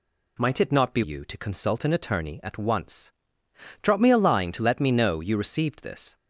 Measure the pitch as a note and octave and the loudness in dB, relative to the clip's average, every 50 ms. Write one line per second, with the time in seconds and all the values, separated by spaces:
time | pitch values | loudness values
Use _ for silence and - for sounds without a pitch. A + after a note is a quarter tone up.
0 | _ _ _ _ _ _ _ - A#2+ B2+ C3+ - - - C#3 C#3 B2+ - _ A#2+ | _ _ _ _ _ _ _ -2 -2 0 2 0 0 2 4 2 2 2 _ -2
1 | A2 D2+ D2 C#2+ C#2+ - - - - G#2 F#2 - - G#2+ A2 - - D3 E3 E3+ | -2 -2 -6 -10 -10 -12 -12 -8 -8 -6 -4 -2 0 -2 -2 0 0 -2 0 -2
2 | - - G#2+ F2 D#2 D2+ D2 - - F#2 - - G#2 A2 A2+ F#2+ D2+ - - - | -2 -2 -2 -4 -2 -6 -10 -10 -12 -12 -10 -6 -2 -2 -2 -2 -2 -4 -6 -6
3 | - - _ _ _ _ _ _ _ _ _ _ - - - _ - - G#3 G3 | -6 -8 _ _ _ _ _ _ _ _ _ _ -20 -20 -20 _ 0 2 4 6
4 | A#3 B3+ B3 A3+ G3 F3 B2+ G2+ F2+ F2 F2 - A2 A#2 B2+ - C#3+ C3+ B2 A#2+ | 6 6 6 6 6 4 4 2 0 -2 -4 0 0 0 0 2 0 2 2 2
5 | A#2 G2+ E2 D#2+ E2 G2 A2 G#2 G#2 - - - D#3+ D3 - - - - - - | 2 2 0 -2 -2 -2 -2 0 0 0 0 0 -2 -4 -6 -8 -14 -14 -10 -8
6 | - - - _ _ | -8 -8 -10 _ _